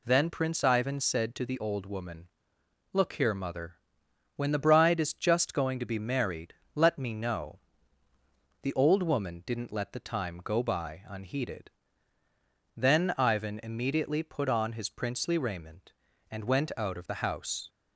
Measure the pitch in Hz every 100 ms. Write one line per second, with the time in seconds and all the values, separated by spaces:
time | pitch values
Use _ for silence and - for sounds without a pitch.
0 | - 131 165 - 160 165 135 123 123 139
1 | - 123 113 - 123 131 107 101 95 98
2 | 90 82 85 _ _ _ _ _ _ 190
3 | 185 - 123 98 90 85 85 - _ _
4 | _ _ _ - 143 147 156 156 165 165
5 | 151 - - 170 - - 131 131 110 110
6 | 110 131 104 82 82 - _ - 165 -
7 | 127 110 117 98 76 - _ _ _ _
8 | _ _ _ _ _ _ 139 127 143 196
9 | 170 127 92 87 - 120 120 107 101 123
10 | - 110 90 87 90 110 123 90 82 82
11 | 98 95 92 143 123 - - _ _ _
12 | _ _ _ _ _ _ _ - 127 156
13 | 185 - 123 107 104 107 113 113 127 156
14 | - 151 - - 139 117 110 113 101 -
15 | 120 127 - 170 123 92 80 82 - _
16 | _ _ _ 110 104 131 156 - 104 90
17 | - 98 107 80 - - - _ _